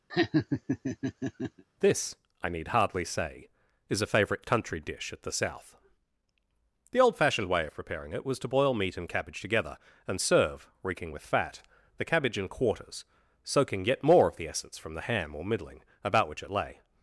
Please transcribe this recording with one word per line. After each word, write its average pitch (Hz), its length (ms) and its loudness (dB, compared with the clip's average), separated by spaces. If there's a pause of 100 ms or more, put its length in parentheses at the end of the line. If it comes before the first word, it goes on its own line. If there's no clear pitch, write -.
(1800)
This, - 360 2 (260)
I 90 60 -4
need 82 200 -6
hardly 95 360 2
say, 69 440 -6 (400)
is 104 140 0
a 101 40 0
favorite 104 380 2
country 104 360 0
dish - 320 -10
at - 100 -16
the - 100 -6
South. - 440 -6 (1160)
The 240 100 2
old 247 160 6
fashioned 120 320 2
way 85 180 2
of 73 100 -10
preparing 78 380 -8
it 123 120 -6
was 131 160 -2
to 131 80 -6
boil 135 240 4
meat 95 240 -2
and 87 120 -8
cabbage - 320 -6
together, 92 360 0 (300)
and 95 140 -4
serve, 90 480 2 (140)
reeking 87 300 -6
with 73 120 -14
fat, 92 400 -2 (340)
the - 80 -4
cabbage 143 320 0
in 95 100 -2
quarters, - 560 -2 (400)
soaking 107 420 0
yet - 180 0
more 143 240 8
of 80 100 -4
the 82 100 -8
essence - 300 -10
from 80 160 -12
the 80 80 -8
ham 82 340 -4
or 73 80 -8
middling 87 400 -6 (200)
about 101 260 2
which 73 140 -12
it - 80 -12
lay. 92 300 -4 (240)